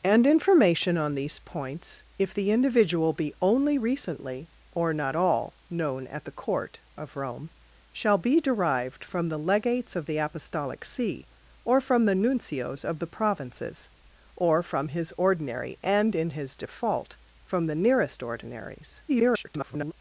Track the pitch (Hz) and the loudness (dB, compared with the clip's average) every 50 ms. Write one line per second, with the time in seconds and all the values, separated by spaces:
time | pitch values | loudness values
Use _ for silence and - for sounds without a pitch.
0 | - 185 208 233 233 277 311 320 - - 392 320 226 175 170 - - 190 170 170 | 4 4 6 6 6 6 6 4 6 6 6 8 8 6 4 2 0 0 0 2
1 | 151 147 143 139 139 147 - - - - - 165 135 131 139 175 - - - - | 0 0 -2 -2 -4 -6 -8 -10 -14 -10 -8 -6 -6 -6 -8 -10 -10 -12 -12 -12
2 | - _ _ - 196 185 - 208 196 202 214 233 254 277 233 247 214 156 170 165 | -16 _ _ -4 -4 -2 -2 -2 0 2 2 4 2 4 4 4 4 4 2 2
3 | 160 160 151 - 156 147 - - 185 185 226 269 277 294 294 269 220 233 262 277 | 2 2 0 0 -4 -4 -2 0 2 2 4 4 2 2 0 0 0 0 -2 -2
4 | - - 151 - 139 131 127 131 165 _ _ _ _ - - 170 170 165 156 151 | -4 -8 -8 -6 -8 -8 -8 -8 -10 _ _ _ _ -8 -4 -2 -2 0 0 -2
5 | 147 135 156 160 185 180 143 113 113 - _ _ _ _ 175 170 160 147 131 131 | -2 -2 0 0 2 2 2 0 0 -6 _ _ _ _ -4 -2 -2 -2 -2 -4
6 | 131 - - 147 - - - - - - 190 127 - - - - _ _ _ - | -8 -8 -10 -10 -10 -10 -14 -8 -4 -2 -2 -2 -2 -6 -12 -20 _ _ _ -12
7 | 156 139 - 143 139 131 120 127 143 160 _ - - _ _ _ _ _ _ - | -12 -10 -6 -6 -6 -6 -6 -8 -12 -14 _ -20 -20 _ _ _ _ _ _ -2
8 | - 214 208 185 165 240 277 330 - 277 247 208 180 156 135 123 127 127 - - | 2 2 2 4 4 2 2 4 2 2 0 2 2 2 2 0 -2 -4 -8 -12
9 | - - - 180 170 165 160 151 151 175 196 214 214 240 240 254 240 - - 180 | -16 -6 -4 -2 -2 -2 -2 -2 0 2 2 2 2 0 -2 -2 -4 -4 -6 -6
10 | 147 - 151 151 151 151 - 165 - - - 160 143 131 123 - - - - - | -4 -2 -2 -2 -2 -4 -4 -10 -10 -6 -4 -4 -4 -4 -6 -8 -10 -10 -4 -2
11 | 240 208 135 - - _ - _ _ - - - _ 233 247 269 254 - 262 240 | -2 -2 -4 -6 -10 _ -20 _ _ -20 -20 -8 _ 2 2 2 4 4 2 4
12 | 226 208 190 185 202 247 269 240 - - 151 131 123 131 139 - - - 165 147 | 4 4 4 4 2 2 0 0 -4 -4 -6 -4 -4 -4 -6 -6 -4 -6 -4 -4
13 | 170 - - - 220 214 196 - 135 123 - - 123 113 117 - - - _ _ | -6 -8 -4 -2 0 0 0 -2 -6 -10 -8 -8 -10 -10 -8 -12 -18 -20 _ _
14 | _ - - - _ - - - 180 170 156 165 170 - - 143 139 151 135 170 | _ -20 -20 -20 _ -20 -4 0 2 4 4 4 2 0 -2 -2 -2 -2 -4 -4
15 | 165 160 - - 180 190 190 160 151 131 117 123 120 123 - - - - 202 208 | -6 -6 -2 0 2 2 2 2 -2 -4 -4 -4 -6 -8 -10 -6 -2 0 2 2
16 | 208 220 202 160 160 170 131 151 143 131 - - 131 - - - - 220 170 - | 2 2 0 0 -2 -2 -4 -6 -8 -8 -8 -10 -12 -12 -8 -4 -2 0 0 -2
17 | - - - - - _ _ - - - - 180 165 156 151 156 185 240 269 254 | -4 -8 -20 -20 -20 _ _ -20 -8 -4 -2 0 0 0 0 2 2 4 4 4
18 | 170 131 - - 123 117 117 113 - 117 120 113 - - 107 - 151 - - - | 2 0 -4 -8 -8 -8 -6 -8 -8 -12 -12 -12 -12 -14 -14 -16 -16 -16 -16 -16
19 | - - 285 233 220 247 240 - - - - 151 131 - - 147 143 151 - _ | -4 0 2 4 4 4 2 0 -2 -8 -8 -8 -8 -6 -6 -6 -6 -6 -8 _